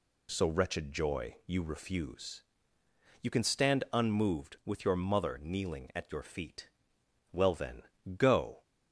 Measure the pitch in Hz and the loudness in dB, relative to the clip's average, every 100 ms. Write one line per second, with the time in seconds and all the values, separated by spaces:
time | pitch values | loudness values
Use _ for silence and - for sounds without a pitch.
0 | _ _ - - 85 80 92 92 73 69 | _ _ -12 0 0 2 0 -2 -6 -2
1 | 76 67 57 - - 90 80 73 - 90 | -2 -2 -6 -12 -4 -2 -2 -8 -4 -4
2 | 67 - - - _ _ _ _ _ _ | -4 -10 -14 -16 _ _ _ _ _ _
3 | _ _ 117 135 110 - 139 139 - 117 | _ _ 0 0 0 2 4 4 2 2
4 | 117 107 107 80 69 - - 104 101 90 | 4 4 2 2 -4 -12 -8 -2 2 2
5 | 92 101 82 65 73 95 92 71 64 85 | 2 2 0 -6 -4 -4 -4 -6 -8 -10
6 | - 76 - - 78 - - _ _ _ | -6 -10 -8 -10 -10 -12 -18 _ _ _
7 | _ _ _ 85 95 82 65 - - _ | _ _ _ 2 4 4 -6 -8 -20 _
8 | 95 92 131 101 58 - _ _ _ | -12 2 4 6 2 -12 _ _ _